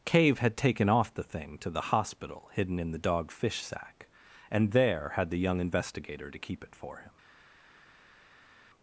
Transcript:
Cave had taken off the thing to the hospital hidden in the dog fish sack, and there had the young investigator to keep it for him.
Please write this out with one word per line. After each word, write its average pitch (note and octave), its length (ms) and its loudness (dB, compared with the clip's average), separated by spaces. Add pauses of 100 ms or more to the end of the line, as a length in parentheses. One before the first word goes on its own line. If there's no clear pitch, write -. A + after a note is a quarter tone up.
Cave D#3 340 6
had A#2 180 0
taken A#2 320 2
off A2+ 240 4
the - 100 -8
thing D2 360 -10
to - 100 -6
the D#2+ 120 -2
hospital - 720 -4
hidden F#2 260 -2
in E2 120 -4
the D#2+ 60 -6
dog E2 340 0
fish - 300 -4
sack, - 480 -14 (400)
and G#2+ 220 2
there G2 440 2
had F#2 140 0
the F2 100 -2
young F2+ 200 2
investigator D#2 720 -4
to C2+ 80 -14
keep - 240 -10
it - 120 -20
for - 240 -12
him. - 120 -20 (1700)